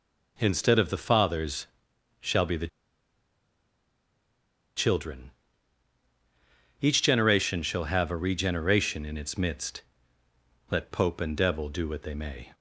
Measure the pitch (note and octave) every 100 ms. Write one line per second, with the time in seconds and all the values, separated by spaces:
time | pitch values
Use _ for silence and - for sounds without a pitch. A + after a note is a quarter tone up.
0 | _ _ _ _ A2 F#2 - A2+ F2 F#2
1 | - A2+ F#2+ E2 D#2 - - _ _ _
2 | _ _ - G2+ E2+ E2 E2 _ _ _
3 | _ _ _ _ _ _ _ _ _ _
4 | _ _ _ _ _ _ _ - A#2 F2
5 | D#2 C2 B1+ _ _ _ _ _ _ _
6 | _ _ _ _ _ _ _ _ C#3+ C#3+
7 | - B2 A2 G2+ - F2 D#2+ F2+ D#2 F#2
8 | E2 E2+ F#2 F#2 F#2+ F2 E2 G#2 - D#2
9 | D2+ D2+ D2 - F2+ D2 - - _ _
10 | _ _ _ _ _ _ _ F2 - -
11 | F#2 - E2 D2+ F#2 D2+ D2 D#2 D#2 D2+
12 | - D2 D2+ C2+ - _